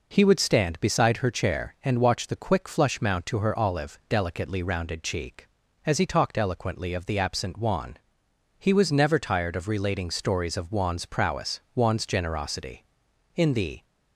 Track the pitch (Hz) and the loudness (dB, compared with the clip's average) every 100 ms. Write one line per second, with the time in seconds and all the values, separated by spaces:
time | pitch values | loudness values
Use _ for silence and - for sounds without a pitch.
0 | _ - 196 196 - 127 87 82 113 - | _ 4 6 6 4 2 2 0 0 4
1 | 117 117 127 - 110 71 58 _ 135 123 | 4 4 0 2 0 0 -6 _ -2 4
2 | 123 120 - 110 - 190 - - 139 - | 4 2 -4 -8 0 0 0 0 2 2
3 | 107 90 - 110 110 104 104 87 73 - | 0 0 -2 -2 0 0 0 0 -6 -12
4 | _ 110 87 - 90 92 90 85 85 80 | _ -2 0 -4 -4 -4 -2 -2 -4 -6
5 | - 87 65 - _ _ _ _ - 147 | -6 -6 -8 -14 _ _ _ _ -2 0
6 | 190 170 143 - 101 87 95 80 90 90 | 2 2 0 0 -2 -2 -6 -6 -4 -4
7 | 87 101 92 - 98 85 113 87 62 - | -2 -2 0 -2 -8 -4 -2 -2 -6 -16
8 | _ _ _ _ _ _ 196 196 175 143 | _ _ _ _ _ _ 2 2 2 2
9 | 147 160 - 92 87 90 90 107 101 95 | 2 2 0 -2 0 -4 -4 -2 -2 -2
10 | 87 - - 90 87 98 85 104 90 87 | -4 -4 -2 0 -2 -6 -4 -2 -2 -2
11 | - - 92 69 - - _ - 113 110 | -6 -2 0 -2 -6 -10 _ 0 2 0
12 | - 95 85 80 71 - 67 - _ _ | -2 -2 -2 -4 -6 -8 -10 -16 _ _
13 | _ _ _ - 160 117 85 65 _ _ | _ _ _ -2 0 0 -2 -6 _ _
14 | _ | _